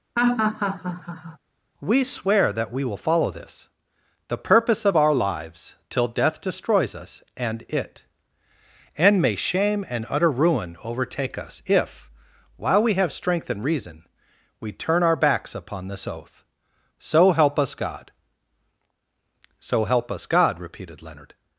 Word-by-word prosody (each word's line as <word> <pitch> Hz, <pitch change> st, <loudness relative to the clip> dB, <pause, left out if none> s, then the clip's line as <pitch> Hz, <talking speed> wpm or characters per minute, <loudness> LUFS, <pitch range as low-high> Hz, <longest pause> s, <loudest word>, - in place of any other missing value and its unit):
We 260 Hz, +6 st, +2 dB
swear 200 Hz, -, +2 dB
that 115 Hz, +2 st, -4 dB
we 135 Hz, +2 st, -3 dB
will 105 Hz, -6 st, -4 dB
follow 160 Hz, +9 st, +1 dB
this, -, -, -15 dB, 0.6 s
the -, -, -3 dB
purpose 225 Hz, -2 st, +4 dB
of 195 Hz, -4 st, +4 dB
our 150 Hz, -1 st, +5 dB
lives, 85 Hz, -, -3 dB
till 120 Hz, 0 st, 0 dB
death 115 Hz, -, 0 dB
destroys -, -, 0 dB
us -, -, -11 dB
and 115 Hz, -2 st, -4 dB
it; -, -, -6 dB, 0.9 s
and 195 Hz, +3 st, +6 dB
may 110 Hz, -10 st, +2 dB
shame 200 Hz, -, 0 dB
and 120 Hz, -2 st, -4 dB
utter 160 Hz, +3 st, +2 dB
ruin 125 Hz, -, 0 dB
overtake 130 Hz, +3 st, -4 dB
us -, -, -8 dB
if, -, -, 0 dB, 0.5 s
while 205 Hz, -, +2 dB
we 220 Hz, -2 st, +2 dB
have 190 Hz, -4 st, +1 dB
strength 175 Hz, -2 st, -2 dB
and 105 Hz, +4 st, -5 dB
reason, 90 Hz, -, -4 dB, 0.5 s
we 110 Hz, -, -6 dB
turn 165 Hz, +9 st, 0 dB
our 165 Hz, -1 st, +4 dB
backs 150 Hz, -2 st, +1 dB
upon 95 Hz, 0 st, -9 dB
this 100 Hz, 0 st, -5 dB
oath! -, -, -11 dB, 0.5 s
So 180 Hz, +4 st, +5 dB
help 150 Hz, -2 st, +3 dB
us 140 Hz, -3 st, +1 dB
God!" -, -, -7 dB, 1.5 s
"So 110 Hz, -, -1 dB
help 120 Hz, +2 st, 0 dB
us -, -, -5 dB
God!" 85 Hz, -, +3 dB
repeated 85 Hz, -2 st, -13 dB
Leonard. 75 Hz, -3 st, -17 dB
130 Hz, 140 wpm, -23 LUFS, 100-170 Hz, 1.5 s, and